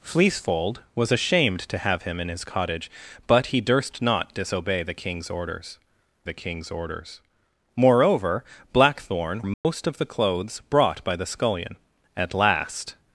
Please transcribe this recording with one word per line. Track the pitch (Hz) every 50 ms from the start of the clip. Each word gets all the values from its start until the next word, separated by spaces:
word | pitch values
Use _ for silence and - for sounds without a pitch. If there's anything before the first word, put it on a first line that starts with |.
| _
Fleecefold | - - 160 185 202 - - - 117 87 80 82 98 117 - - _ _
was | 120 117 113
ashamed | 127 117 - - 180 180 147 110 92 87
to | - - -
have | 92 - 104 92 87 -
him | 92 85 87
in | 87
his | 87 85 82 -
cottage, | - - 98 90 87 82 85 - - - - - - - - _
but | - 117 123 127
he | - - 127
durst | 104 120 123 135 - - - -
not | 123 120 113 92 - _ _
disobey | 101 95 - 104 92 85 101 95 90 82
the | 85 -
king's | - - 95 87 85 85 -
orders | 87 87 87 85 85 82 85 - - _ _ _ _ _ _ _ _ _
the | _ 85 82
king's | - - 90 85 82 80 -
orders. | 85 85 82 82 82 82 82 - - - _ _ _ _ _ _ _ _ _ _ _
Moreover, | 120 127 127 123 120 143 190 196 123 95 85 87 117 - - - - - _ -
Blackthorn | - 165 147 - - - - 98 85 82 80 90 110 98
most | 98 101 _ - 165 165 - -
of | 170 151
the | - 156
clothes | - - - 110 98 90 87 95 110 - - - _
brought | 139 147 135 90 78 -
by | - 95 90
the | 87 90
scullion. | - - - 127 117 101 87 85 - - _ _ _ _ _ _ _ _
At | - 92 87 -
last. | 95 101 104 92 76 76 - - - - - - _ _ _